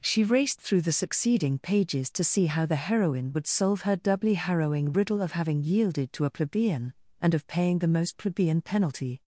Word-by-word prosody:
She 220 Hz, -, +3 dB
raced 255 Hz, +6 st, +2 dB
through 190 Hz, -3 st, +1 dB
the 165 Hz, 0 st, -1 dB
succeeding 180 Hz, -, +1 dB
pages 165 Hz, -7 st, -1 dB
to 185 Hz, -, -2 dB
see 180 Hz, +2 st, +3 dB
how 160 Hz, +1 st, 0 dB
the 160 Hz, 0 st, 0 dB
heroine 150 Hz, -, -1 dB
would 155 Hz, -1 st, -3 dB
solve 195 Hz, 0 st, +1 dB
her 200 Hz, -1 st, 0 dB
doubly 195 Hz, +3 st, +1 dB
harrowing 155 Hz, -5 st, -1 dB
riddle 205 Hz, +3 st, +1 dB
of 175 Hz, -5 st, -3 dB
having 160 Hz, -4 st, -1 dB
yielded 170 Hz, -, 0 dB
to 150 Hz, -, -1 dB
a -, -, 0 dB
plebeian 150 Hz, -, -2 dB, 0.3 s
and 170 Hz, -1 st, +2 dB
of 155 Hz, -2 st, -2 dB
paying 175 Hz, +1 st, 0 dB
the 170 Hz, -, 0 dB
most 165 Hz, +1 st, +1 dB
plebeian 170 Hz, -5 st, 0 dB
penalty. 140 Hz, -10 st, -3 dB
170 Hz, 190 wpm, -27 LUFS, 150-200 Hz, 0.3 s, She